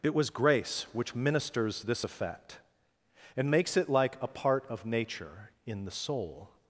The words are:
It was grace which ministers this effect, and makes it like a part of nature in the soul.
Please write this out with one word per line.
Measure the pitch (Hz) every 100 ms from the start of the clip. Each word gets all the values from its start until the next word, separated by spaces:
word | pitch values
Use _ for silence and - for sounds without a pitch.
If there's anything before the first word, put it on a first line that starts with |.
It | 151
was | 151 147
grace | - 143 131 - - -
which | 113 120
ministers | 120 135 151 - 120 110 -
this | 101 120
effect, | 104 - 90 82 - - _ _ _ _ _ _ - -
and | 139
makes | 156 180 185
it | 156
like | 135 131 -
a | 123
part | - 139 135 -
of | 113
nature | 113 117 110 - 80 85 104 _ -
in | 101
the | 98
soul. | - - 139 90 - 101 _